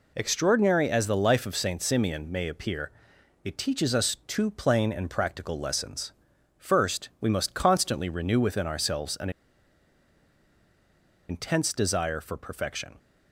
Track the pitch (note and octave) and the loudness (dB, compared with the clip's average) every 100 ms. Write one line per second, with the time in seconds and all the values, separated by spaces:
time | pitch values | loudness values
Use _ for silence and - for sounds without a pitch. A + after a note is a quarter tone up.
0 | _ - - - E3+ A#3 G3+ F3 D3 A#2 | _ -6 -4 0 4 6 6 4 4 2
1 | G#2+ G2 G#2 B2+ G#2+ - G2+ F2+ - C3 | 2 4 4 4 2 -2 -2 -2 0 2
2 | G2+ D#2 D#2 F2+ E2+ D2+ - D#2 C#2+ - | 2 -2 -4 -4 -4 -4 -6 -4 -6 -12
3 | _ _ _ _ G2 - - C4 C#3+ A#2+ | _ _ _ _ -10 -6 -4 0 0 2
4 | - - - - G#3+ - - A#2 A2 F2 | 0 -4 -4 -2 -2 0 2 4 2 0
5 | F#2 - F2 - F2+ D#2 C#2 - G#1+ G#1+ | -4 0 -2 -4 -6 -4 -2 -4 -6 -10
6 | - _ _ _ _ _ - F#3+ F#2 - | -12 _ _ _ _ _ 2 2 4 -2
7 | - _ A2+ G2+ - - F3+ F#3 - E2+ | -10 _ 0 2 0 2 2 4 0 -2
8 | F2+ E2+ E2+ A#2+ A2+ G2+ E2 D2+ - D2+ | -2 -2 0 2 2 0 -4 -2 -2 -2
9 | D2+ - F#2+ - _ _ _ _ _ _ | -4 -6 -6 -8 _ _ _ _ _ _
10 | _ _ _ _ _ _ _ _ _ _ | _ _ _ _ _ _ _ _ _ _
11 | _ _ - F2 - D#3+ D#3+ - F#2+ F#2+ | _ _ -10 -8 -2 0 0 0 0 0
12 | E2 D#2+ - E2 - - D2 - - - | -2 -4 -8 -12 -10 -6 -6 -6 -12 -16
13 | _ _ _ | _ _ _